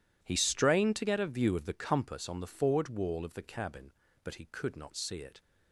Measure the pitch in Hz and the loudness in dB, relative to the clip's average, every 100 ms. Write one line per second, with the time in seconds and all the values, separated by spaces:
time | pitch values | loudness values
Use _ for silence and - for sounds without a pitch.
0 | _ _ - 90 - - 135 170 214 214 | _ _ -2 0 0 4 6 6 4 2
1 | 208 202 190 123 117 87 78 - - 147 | 0 0 0 2 4 2 -2 -6 0 0
2 | 120 76 - 90 90 - 139 143 151 110 | 0 -8 -6 -6 -6 0 2 2 0 -2
3 | 90 82 85 - - - 95 71 67 _ | -2 -2 -4 -8 -10 -8 -6 -8 -18 _
4 | _ _ - - 82 - - 78 73 - | _ _ -14 -12 -12 -6 -6 -6 -12 -8
5 | - 87 67 - _ _ _ | -8 -8 -10 -16 _ _ _